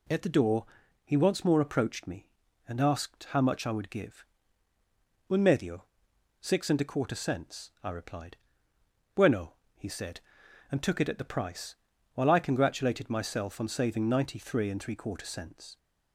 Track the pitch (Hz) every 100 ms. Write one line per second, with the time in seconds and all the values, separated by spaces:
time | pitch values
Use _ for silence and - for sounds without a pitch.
0 | _ 156 185 147 113 110 - - _ _
1 | _ 143 180 202 185 156 143 - 110 -
2 | - 92 _ _ _ _ - 120 143 139
3 | - _ - 143 127 - 120 110 101 110
4 | 95 - - _ _ _ _ _ _ _
5 | _ _ _ 190 196 135 90 85 _ _
6 | _ _ _ _ - 180 - 147 139 147
7 | 123 113 - 95 - - - _ 104 87
8 | - 85 82 - _ _ _ _ _ _
9 | _ - 190 104 82 _ _ _ 98 -
10 | 90 85 _ _ - - _ 139 - 175
11 | 139 - - - 92 - - - _ _
12 | _ - 135 170 160 131 135 - 127 113
13 | 113 113 101 - 101 - 113 - 123 110
14 | 110 131 135 110 - 120 104 98 - 104
15 | 113 90 - - 80 - - - _ _
16 | _